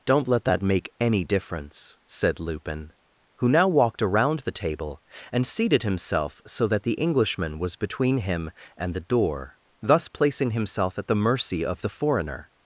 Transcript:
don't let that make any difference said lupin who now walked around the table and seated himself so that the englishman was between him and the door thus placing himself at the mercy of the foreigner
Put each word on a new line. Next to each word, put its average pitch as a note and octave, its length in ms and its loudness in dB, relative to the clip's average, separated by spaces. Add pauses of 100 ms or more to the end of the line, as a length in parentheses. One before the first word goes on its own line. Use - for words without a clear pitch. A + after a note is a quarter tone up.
don't C3+ 220 2
let B2 180 2
that F2+ 180 2
make G2 360 2
any A2+ 240 2
difference D#2+ 840 -6
said E2 320 -2
lupin D#2 540 -6 (420)
who B2 120 0
now D#3+ 200 4
walked C#3 340 2
around A#2 380 2
the - 200 -6
table D2+ 440 -6 (280)
and B2 140 0
seated F3+ 380 2
himself F2 640 -2
so - 200 0
that G2+ 160 2
the A#2 160 -2
englishman G#2+ 600 0
was F2 160 -2
between B2+ 440 0
him F2 320 -2 (240)
and F2+ 180 -4
the E2+ 140 -6
door D#2 520 0 (200)
thus D3 280 4
placing C#3+ 440 0
himself G#2 460 -2
at G2+ 100 -8
the A2+ 80 2
mercy G#2+ 480 0
of F2 180 -2
the A2 80 -4
foreigner F2 600 -4 (140)